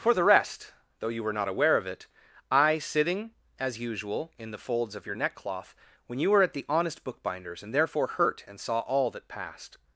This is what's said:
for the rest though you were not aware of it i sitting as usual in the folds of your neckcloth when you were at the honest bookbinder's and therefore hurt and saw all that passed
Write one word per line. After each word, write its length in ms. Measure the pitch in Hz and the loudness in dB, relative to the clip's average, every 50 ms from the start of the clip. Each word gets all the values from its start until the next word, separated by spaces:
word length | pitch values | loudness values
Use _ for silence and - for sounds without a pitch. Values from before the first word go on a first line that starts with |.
for 140 | - 226 226 | 4 4 4
the 80 | 185 170 | 4 6
rest 500 | 196 196 139 101 - - - - - - _ _ _ _ _ | 8 8 8 6 2 -10 -14 -16 -20 -20 _ _ _ _ _
though 100 | 110 117 | -6 -4
you 120 | 117 113 | -4 -2
were 100 | 107 107 | -2 -2
not 160 | 107 107 101 | -2 0 -2
aware 300 | 95 95 110 143 160 151 | -2 0 2 4 4 4
of 80 | 117 92 | 2 0
it 220 | 92 95 _ - _ _ - _ _ _ - _ _ | -2 -10 _ -14 _ _ -20 _ _ _ -20 _ _
i 300 | 131 139 147 156 156 156 | 4 4 4 4 2 0
sitting 540 | 147 - - 151 151 165 180 202 220 226 _ _ _ _ _ - | -4 -2 0 2 2 2 0 -4 -6 -10 _ _ _ _ _ -4
as 180 | 131 131 117 | -4 -4 -4
usual 540 | 110 120 120 110 101 107 104 104 123 160 165 _ - | -4 -4 -4 -4 -4 -4 -2 -2 -2 -4 -6 _ -14
in 100 | 113 113 | -12 -10
the 80 | 107 | -10
folds 380 | 104 - - 120 117 120 107 101 | -10 -4 -2 -2 -2 -2 -2 -6
of 100 | 104 - | -10 -8
your 80 | 107 101 | -6 -4
neckcloth 640 | 107 139 160 - - - 101 95 90 104 - - _ - _ _ _ _ | -2 -4 -4 -4 -6 -8 -6 -6 -6 -8 -12 -20 _ -20 _ _ _ _
when 100 | - 123 | -8 -4
you 140 | 131 156 190 | -2 0 4
were 100 | 208 202 | 4 4
at 120 | 190 170 - | 4 2 0
the 120 | - - | -8 -4
honest 360 | - 147 165 175 170 - - _ | -2 -2 0 0 -2 -6 -8 _
bookbinder's 580 | 131 - _ - 101 90 92 90 87 87 - | -10 -10 _ -6 -6 -6 -6 -8 -10 -10 -10
and 100 | 101 104 | -10 -2
therefore 360 | 120 143 160 156 - 151 135 | 0 0 0 2 0 -2 -2
hurt 360 | - - - 175 - - - - | -2 0 0 0 0 0 -6 -18
and 120 | - 104 101 | -18 -16 -10
saw 200 | - - 113 113 | -4 -2 -2 -2
all 320 | - - 131 139 131 117 | -2 0 0 2 2 0
that 160 | 98 101 _ | -2 -6 _
passed 500 | _ - 107 92 82 80 - - - - _ _ _ _ | _ -10 -10 -10 -10 -10 -16 -20 -20 -20 _ _ _ _